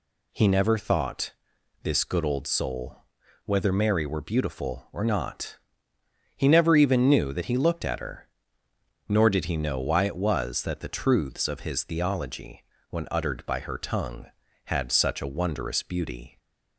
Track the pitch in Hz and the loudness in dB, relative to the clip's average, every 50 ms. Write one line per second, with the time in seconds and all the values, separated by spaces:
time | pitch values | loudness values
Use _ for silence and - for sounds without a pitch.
0 | _ _ _ _ _ _ _ - 113 98 95 95 95 107 113 104 - - 98 80 | _ _ _ _ _ _ _ 2 4 4 6 4 4 2 2 0 2 0 0 0
1 | 71 62 - - - - _ _ _ _ _ _ _ _ _ _ - 82 76 - | 0 -2 -6 -8 -10 -12 _ _ _ _ _ _ _ _ _ _ -4 -2 -2 -2
2 | - _ - 87 76 76 71 69 69 - - - 78 67 65 64 62 67 - - | -2 _ -2 0 0 0 -2 -2 -4 -4 -4 -2 -2 -2 -4 -6 -8 -8 -12 -16
3 | _ _ _ _ _ _ _ _ _ - 101 98 90 98 92 98 107 107 98 85 | _ _ _ _ _ _ _ _ _ 0 0 2 2 2 2 4 2 2 2 2
4 | 76 71 76 78 76 - 104 127 117 82 - - 71 65 62 - - _ - 85 | 0 0 -2 -4 -4 0 0 0 0 0 -4 -4 -6 -6 -6 -8 -12 _ -6 -2
5 | 107 117 107 92 65 52 - - - - - _ _ _ _ _ _ _ _ _ | 0 0 2 0 -2 -4 -6 -10 -12 -12 -12 _ _ _ _ _ _ _ _ _
6 | _ _ _ _ _ _ _ _ 139 139 151 165 160 165 160 151 147 123 131 123 | _ _ _ _ _ _ _ _ 4 6 6 6 6 6 6 6 6 6 4 4
7 | 123 135 147 113 73 67 69 87 87 - 120 127 139 165 170 - - 69 60 - | 6 4 4 4 2 0 -2 -4 -2 -2 -2 2 2 2 0 0 -4 -4 -4 -4
8 | 58 52 50 - - _ _ _ _ _ _ _ _ _ _ _ _ _ _ _ | -8 -10 -12 -14 -18 _ _ _ _ _ _ _ _ _ _ _ _ _ _ _
9 | _ - 101 107 110 110 95 92 76 87 85 80 78 76 67 65 65 69 80 87 | _ 0 4 6 6 6 4 2 0 0 -2 -2 -2 -2 -2 -2 -2 0 2 2
10 | 98 101 - 87 95 107 95 71 62 62 62 - - 85 76 - - 73 - - | 2 0 -2 -2 0 0 0 0 -2 -4 -6 -6 -4 -4 -6 -6 -6 -10 -8 -2
11 | - 131 131 98 76 65 58 - - - 71 - - 80 69 64 - - 80 80 | 2 2 4 4 2 -2 -6 -6 -6 -6 -6 -6 -6 -6 -6 -6 -6 -4 -4 -2
12 | 87 92 101 90 73 64 - - - 57 57 - _ _ _ _ _ _ - 82 | -2 -2 -2 -4 -6 -6 -8 -12 -12 -14 -16 -20 _ _ _ _ _ _ -6 -6
13 | 80 - - 85 76 76 65 64 - - 67 65 64 - 65 - - - - 104 | -6 -2 -4 -2 -2 -2 -4 -4 -6 -6 -6 -6 -4 -8 -8 -8 -6 -4 -4 -4
14 | 78 60 58 57 50 - _ _ _ _ _ _ _ - 85 71 64 62 - - | -4 -4 -8 -10 -14 -18 _ _ _ _ _ _ _ -4 -2 -2 -2 -2 -2 0
15 | - 69 - - 71 69 67 78 87 87 76 - 58 57 - - - _ 87 90 | 0 0 -2 -2 -6 -6 -4 -2 -2 -2 -2 -4 -4 -4 -4 -6 -6 _ -4 -2
16 | 82 - 58 58 62 - _ _ _ _ _ _ _ _ _ | -2 -4 -6 -10 -12 -16 _ _ _ _ _ _ _ _ _